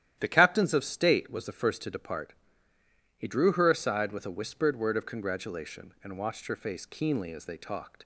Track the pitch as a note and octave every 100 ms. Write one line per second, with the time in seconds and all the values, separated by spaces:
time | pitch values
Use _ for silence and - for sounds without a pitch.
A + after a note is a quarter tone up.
0 | _ _ A2 - F3+ A3 F3 D3 - -
1 | E3+ B2 - G#2+ - - A2+ - G#2+ E2+
2 | - E2+ D2 _ _ _ _ _ _ _
3 | _ _ - B2 F3+ F3+ E3+ D#3 B2+ G#2
4 | G#2 G2+ G#2 F2+ G#2+ - D#3 B2+ A2 A2
5 | - A#2 G2 F#2 - F2 D2+ - F2 _
6 | G2+ F#2+ G#2+ - - G#2+ A2 F2+ - -
7 | D#3 C3+ F2 D#2 - E2 - G2 - _